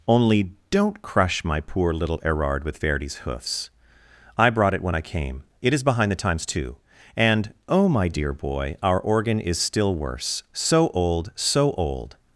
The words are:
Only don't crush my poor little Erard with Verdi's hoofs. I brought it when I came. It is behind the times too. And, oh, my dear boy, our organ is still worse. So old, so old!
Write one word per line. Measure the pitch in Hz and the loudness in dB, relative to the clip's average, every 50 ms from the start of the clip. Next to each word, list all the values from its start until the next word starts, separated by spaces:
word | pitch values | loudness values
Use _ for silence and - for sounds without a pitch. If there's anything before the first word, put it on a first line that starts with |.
| _ | _
Only | - 117 120 120 113 110 104 101 90 92 _ _ _ | 4 4 4 6 4 4 2 2 -2 -8 _ _ _
don't | - 196 202 214 208 - | 2 2 2 0 -2 -6
crush | - - - 104 92 92 - - - | -16 0 2 2 2 2 0 -4 -2
my | 85 76 78 | -2 -2 -2
poor | 78 - - 95 90 85 80 | -4 -4 -2 0 2 2 2
little | 80 82 78 80 78 | 0 -2 -2 -2 -2
Erard | - 80 80 76 76 71 69 71 71 | 0 0 0 0 0 -2 -2 -2 -4
with | 78 73 - | -6 -6 -4
Verdi's | - 78 73 69 71 69 - | -2 -2 -2 -2 -4 -8 -10
hoofs. | - - - 60 60 - - - - - - _ _ _ _ _ _ _ _ - - - - _ - | -10 -8 -8 -8 -8 -8 -8 -8 -8 -8 -12 _ _ _ _ _ _ _ _ -20 -20 -20 -10 _ 2
I | 113 120 | 2 4
brought | 110 113 104 98 92 | 4 4 2 2 2
it | - | 0
when | 90 90 85 | -2 -2 -4
I | 80 | -4
came. | 78 - - 85 71 65 65 69 - _ _ _ | -6 -6 -6 -6 -4 -4 -8 -10 -14 _ _ _
It | - 123 147 | 0 0 0
is | 147 | 2
behind | 131 143 120 117 107 104 | 0 0 2 2 2 0
the | 98 | 0
times | - - 98 85 82 - | 0 0 -2 -2 -2 -4
too. | - - 87 67 60 60 _ _ _ _ - - - - | -6 -6 -6 -6 -6 -10 _ _ _ _ -20 -20 -10 -2
And, | - 113 113 110 107 104 107 - _ _ | 0 2 2 2 2 0 -4 -10 _ _
oh, | - 160 185 202 190 | 0 2 4 4 4
my | 151 110 90 90 | 4 2 2 0
dear | - 76 73 71 | 0 -2 -2 -2
boy, | 69 69 - 71 67 69 69 69 - - | -4 -4 -6 -4 -4 -2 -4 -4 -6 -2
our | - 95 92 92 | 0 2 2 2
organ | - 104 107 110 104 117 110 107 | 2 2 2 2 2 0 -2 0
is | - 87 85 - | 0 -2 -2 -2
still | - - - 110 104 98 92 | -4 -2 0 2 2 2 0
worse. | 78 73 65 64 62 - - - - _ _ | -2 -4 -6 -6 -6 -6 -8 -8 -8 _ _
So | _ - - - 165 160 165 - | _ -6 -2 2 2 4 2 2
old, | - 90 87 85 85 82 85 - - | 0 0 0 2 0 -2 -4 -6 -10
so | - - - - 143 143 143 | -6 -4 0 2 2 2 2
old! | - - 85 71 67 64 57 60 - _ _ _ _ | 0 -2 -2 -2 -2 -6 -8 -12 -16 _ _ _ _